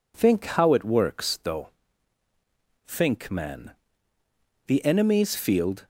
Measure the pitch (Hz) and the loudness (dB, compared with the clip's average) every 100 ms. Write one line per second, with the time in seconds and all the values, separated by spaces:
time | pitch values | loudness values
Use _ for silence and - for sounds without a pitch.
0 | _ - 226 220 - - 165 131 107 113 | _ 2 2 2 -2 2 4 4 2 0
1 | 85 - - - 87 80 - _ _ _ | 0 -2 -8 -6 -6 -8 -10 _ _ _
2 | _ _ _ _ _ _ _ _ - - | _ _ _ _ _ _ _ _ -18 -2
3 | 165 113 - 92 76 67 - _ _ _ | -2 -2 -6 -8 -8 -12 -18 _ _ _
4 | _ _ _ _ _ _ - 135 147 185 | _ _ _ _ _ _ -2 0 2 0
5 | 214 208 208 - - 92 87 98 | 2 0 0 -4 0 0 0 -6